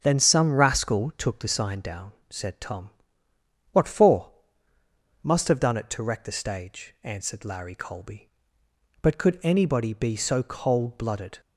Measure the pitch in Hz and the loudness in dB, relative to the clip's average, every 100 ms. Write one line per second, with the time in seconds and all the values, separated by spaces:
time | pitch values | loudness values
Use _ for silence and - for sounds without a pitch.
0 | 143 139 - 160 160 139 139 - - 107 | 2 4 4 4 4 4 4 2 0 0
1 | 131 - - - 110 - 104 98 92 85 | -2 -2 -4 -4 -6 -4 -4 -4 -8 -10
2 | 98 _ _ - 98 - - 98 98 _ | -14 _ _ -10 -10 -8 -10 -10 -10 _
3 | _ _ _ _ _ _ _ 190 - - | _ _ _ _ _ _ _ 0 0 6
4 | 208 98 - _ _ _ _ _ _ _ | 8 8 -2 _ _ _ _ _ _ _
5 | _ _ 143 170 - 139 135 113 - - | _ _ -2 0 2 2 2 -2 -8 -8
6 | 113 113 - - - 95 92 - - _ | -6 -6 -8 -8 -6 -8 -10 -16 -20 _
7 | - 101 - 104 104 92 90 92 - 90 | -12 -8 -8 -10 -10 -10 -10 -12 -12 -10
8 | - 104 _ _ _ _ _ _ _ _ | -12 -16 _ _ _ _ _ _ _ _
9 | 156 - 185 180 165 185 175 131 113 104 | 0 2 0 2 0 2 2 0 -2 -2
10 | 120 110 - 127 127 - 135 123 120 - | -4 -2 -2 -2 -4 -4 0 0 0 -6
11 | 113 101 90 - _ | -6 -6 -8 -16 _